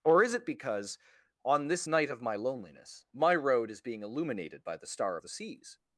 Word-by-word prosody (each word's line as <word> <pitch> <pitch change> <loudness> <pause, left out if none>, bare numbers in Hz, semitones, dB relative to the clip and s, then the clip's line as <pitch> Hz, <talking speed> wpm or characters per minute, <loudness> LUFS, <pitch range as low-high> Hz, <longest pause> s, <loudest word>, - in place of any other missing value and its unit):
Or 160 +4 +9
is 240 +1 +1
it 245 - -2
because 100 - -4 0.5
on 145 +2 +4
this 175 0 0
night 155 -2 +3
of 120 - -7
my 110 -3 -2
loneliness, 105 - -7
my 165 +6 +6
road 130 -8 +3
is 105 -2 -12
being 110 -2 -8
illuminated 135 +11 -5
by - - -6
the - - -20
Star - - -2
of - - -9
the - - -19
Seas? 400 0 -11
140 Hz, 210 wpm, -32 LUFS, 110-165 Hz, 0.5 s, Or